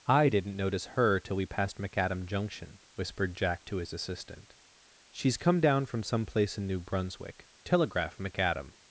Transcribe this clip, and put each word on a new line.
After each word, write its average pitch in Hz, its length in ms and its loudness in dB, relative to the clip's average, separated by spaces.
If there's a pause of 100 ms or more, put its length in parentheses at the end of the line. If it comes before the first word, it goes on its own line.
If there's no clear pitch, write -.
"I 143 240 6
didn't 101 260 0
notice 98 320 -2
her 107 320 4
till - 180 -4
we 95 80 2
passed 101 320 -2
McAdam 92 480 -2
Junction," 101 540 -6 (160)
whispered 95 400 -2
Jack 87 300 -2
to 101 120 -6
his 87 160 -6
assistant. - 600 -10 (560)
"She's - 260 0
come 175 240 4
down 139 240 4
from 117 160 -4
some 113 240 0
place 104 320 2
in 101 80 -2
New 95 140 -2
Brunswick. - 720 -6 (140)
Telegraph 107 540 2
McAdam." 85 560 -2 (160)